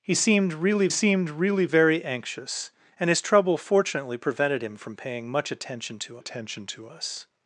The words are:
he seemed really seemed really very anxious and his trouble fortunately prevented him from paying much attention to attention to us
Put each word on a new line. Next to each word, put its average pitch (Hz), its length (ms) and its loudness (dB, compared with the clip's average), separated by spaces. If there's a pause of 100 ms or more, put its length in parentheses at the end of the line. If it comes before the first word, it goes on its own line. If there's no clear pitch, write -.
he 185 140 -2
seemed 196 380 4
really 196 380 2
seemed 190 400 2
really 185 360 0
very 160 380 4
anxious - 680 -8 (300)
and 170 80 2
his 165 120 4
trouble 185 360 4
fortunately 147 600 0
prevented 143 440 0
him 107 160 -8
from 110 200 -12
paying 120 320 -8
much 143 240 -2
attention 117 460 -10
to 120 200 -12
attention 110 500 -10
to 110 220 -14
us - 400 -12 (200)